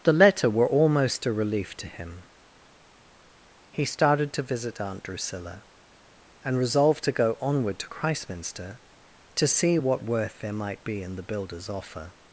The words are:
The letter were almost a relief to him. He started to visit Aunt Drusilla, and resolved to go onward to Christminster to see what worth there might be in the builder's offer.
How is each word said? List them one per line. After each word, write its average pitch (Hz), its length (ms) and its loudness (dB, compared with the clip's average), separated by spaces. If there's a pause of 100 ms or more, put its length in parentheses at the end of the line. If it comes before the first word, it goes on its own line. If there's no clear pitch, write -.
The 160 100 6
letter 180 360 8
were 113 180 4
almost 147 580 2
a 123 60 0
relief 107 460 -2
to 95 100 -12
him. 85 360 -14 (1500)
He 147 160 -2
started 147 480 2
to - 80 -4
visit 120 400 -6
Aunt 98 220 -6
Drusilla, 90 600 -10 (800)
and 127 140 -2
resolved 139 460 4
to 143 80 0
go 113 280 2
onward 131 400 0
to - 80 -8
Christminster 95 960 -8 (540)
to 151 120 0
see 170 300 2
what 131 280 0
worth 110 360 -2
there 104 140 -6
might 104 320 -6
be 104 180 -6
in 92 140 -8
the 92 60 -8
builder's 90 460 -8
offer. 90 440 -10 (200)